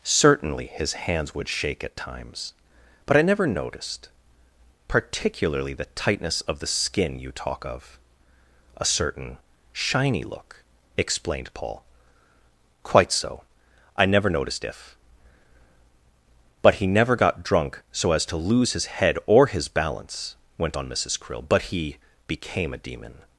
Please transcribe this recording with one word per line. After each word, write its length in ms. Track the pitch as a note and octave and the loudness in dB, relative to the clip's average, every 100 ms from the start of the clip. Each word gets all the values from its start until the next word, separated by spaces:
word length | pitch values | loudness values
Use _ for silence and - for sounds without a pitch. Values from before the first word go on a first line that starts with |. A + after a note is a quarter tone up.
Certainly 680 | - - D3+ C#3+ - B1+ B1 | 0 6 6 6 0 -4 -8
his 200 | - D2+ | -4 -4
hands 420 | - - E2 C#2+ | -4 -2 -2 -2
would 120 | D2 C2+ | -6 -6
shake 360 | - D#2 C#2 | -4 -4 -6
at 140 | - - | -10 -10
times, 560 | - B1+ A#1+ - - _ _ _ - _ | -12 -12 -14 -12 -14 _ _ _ -20 _
but 120 | - C#3+ | 0 2
I 40 | |
never 240 | E3+ G3+ | 4 2
noticed 640 | F3 E2 B1 - - - - _ _ _ _ _ _ _ - | 0 -2 -4 -10 -12 -12 -16 _ _ _ _ _ _ _ 0
particularly 880 | B2 - - G#3+ - F2 C#2 C#2 | 0 0 -4 -4 -2 -2 -2 -4
the 140 | C2+ - | -6 -8
tightness 460 | - - G#2 E2 - | -2 -2 0 -2 -4
of 180 | - D2+ | -4 -6
the 80 | - | -4
skin 520 | - - - E2 C2 | -4 -2 0 -2 -4
you 120 | C2 | -10
talk 360 | - - C2 - | -8 -8 -6 -8
of." 320 | A#1+ - - _ _ _ _ _ _ _ - | -12 -14 -20 _ _ _ _ _ _ _ -6
"A 80 | |
certain 520 | - - D#2 - B1+ C2 _ _ _ | -2 0 -2 -4 -12 -14 _ _ _
shiny 520 | - - C3+ C#3 G2+ | -8 -2 0 2 0
look," 400 | - - - - _ _ _ - | -4 -12 -16 -20 _ _ _ -4
explained 560 | - - - C#2+ B1 | -2 -2 -2 -4 -6
Paul. 320 | - A1+ - _ _ _ _ _ _ _ _ _ _ | -10 -10 -10 _ _ _ _ _ _ _ _ _ _
"Quite 280 | - - F#2 | 4 6 6
so. 320 | - - - _ _ _ _ _ | 0 -4 -10 _ _ _ _ _
I 100 | - G2 | 2 4
never 220 | G2+ G2+ | 6 4
noticed 360 | D#2+ B1+ - | 0 -2 -6
if. 320 | - - - - _ _ - _ _ _ _ _ _ _ _ _ _ _ _ _ | -8 -10 -20 -20 _ _ -20 _ _ _ _ _ _ _ _ _ _ _ _ _
But 120 | G#2 | 6
he 120 | - F#2+ | 6 2
never 280 | G2+ A#2 | 4 4
got 300 | B2 F#2 - | 4 4 2
drunk 380 | F2 F#2 C#2+ - _ | 2 2 2 -8 _
so 200 | - F#2 | -2 0
as 120 | D#2 - | 0 0
to 120 | E2+ | -4
lose 340 | E2+ A#2+ A#2+ | 2 2 2
his 140 | E2+ - | -2 -6
head 320 | - F2+ D#2+ - | 2 2 2 6
or 220 | A2 C#3 | 6 6
his 200 | F2 D2+ | 2 -2
balance," 680 | - D#2 G#1+ G1+ - - - _ - | -2 -2 -4 -10 -12 -12 -16 _ -4
went 200 | E2 | -4
on 140 | D2 C2 | -4 -6
Missus 280 | B1 - - | -6 -6 -8
Krill; 300 | - A#1+ C#2 | -8 -12 2
"but 160 | G2 - | 2 2
he 240 | F#2 D2+ - _ _ - | -4 -6 -8 _ _ -8
became 460 | D#2+ - - D#2+ | -8 -6 -6 -6
a 60 | B1+ | -6
demon." 460 | - A#1+ A1+ - - | -12 -14 -16 -20 -20